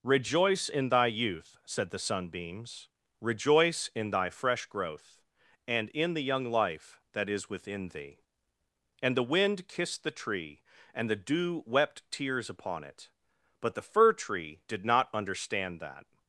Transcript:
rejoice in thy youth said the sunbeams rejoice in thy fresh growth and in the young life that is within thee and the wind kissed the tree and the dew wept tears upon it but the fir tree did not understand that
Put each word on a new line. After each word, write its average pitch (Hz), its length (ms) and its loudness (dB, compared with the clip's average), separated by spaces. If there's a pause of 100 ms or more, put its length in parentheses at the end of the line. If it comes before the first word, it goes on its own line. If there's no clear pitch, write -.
rejoice 151 640 4
in 135 220 -2
thy 123 180 6
youth 107 560 -2
said 98 280 -4
the 98 80 -6
sunbeams 90 880 -6 (300)
rejoice 147 760 2
in 107 160 -2
thy 92 220 0
fresh 123 340 -2
growth 85 560 -8 (460)
and 113 220 0
in 165 260 -2
the 156 80 -2
young 131 220 0
life 110 540 0 (140)
that 101 160 -2
is 101 220 -2
within 98 380 -8
thee 71 300 -14 (840)
and 127 120 0
the 127 80 2
wind 185 440 2
kissed - 360 -6
the 156 60 -2
tree 85 540 -6 (300)
and 117 140 -4
the 110 80 2
dew 165 520 -2
wept 135 340 2 (100)
tears 131 380 -4
upon 87 340 -8
it - 280 -20 (480)
but 117 160 -2
the 107 80 -6
fir 220 300 6
tree 80 540 -6
did 104 180 -4
not 120 260 4
understand 95 680 -4
that 71 260 -12 (240)